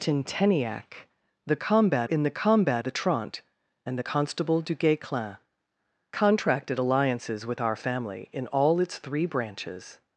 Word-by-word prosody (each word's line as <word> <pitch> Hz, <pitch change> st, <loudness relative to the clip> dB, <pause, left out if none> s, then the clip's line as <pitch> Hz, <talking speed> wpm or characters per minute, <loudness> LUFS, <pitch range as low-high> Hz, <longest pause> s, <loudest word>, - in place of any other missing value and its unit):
Tinteniac, 145 Hz, -, 0 dB, 0.4 s
the 150 Hz, -, +2 dB
combat 185 Hz, -, +3 dB
in 150 Hz, +5 st, 0 dB
the 145 Hz, -, +2 dB
combat 205 Hz, -, +3 dB
the 130 Hz, -, -5 dB
Trente, -, -, -2 dB, 0.4 s
and 125 Hz, 0 st, -5 dB
the 125 Hz, -, -3 dB
Constable 160 Hz, +4 st, 0 dB
du 165 Hz, +1 st, -4 dB
Guesclin, 135 Hz, -9 st, -1 dB, 0.7 s
contracted 145 Hz, -11 st, +2 dB
alliances 125 Hz, -4 st, 0 dB
with 120 Hz, -1 st, -4 dB
our 115 Hz, -2 st, 0 dB
family 120 Hz, -6 st, -5 dB
in 130 Hz, -3 st, -6 dB
all 145 Hz, +5 st, +3 dB
its 180 Hz, -, -2 dB
three 150 Hz, +4 st, -3 dB
branches. 110 Hz, -, -6 dB
135 Hz, 135 wpm, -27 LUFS, 120-160 Hz, 0.7 s, combat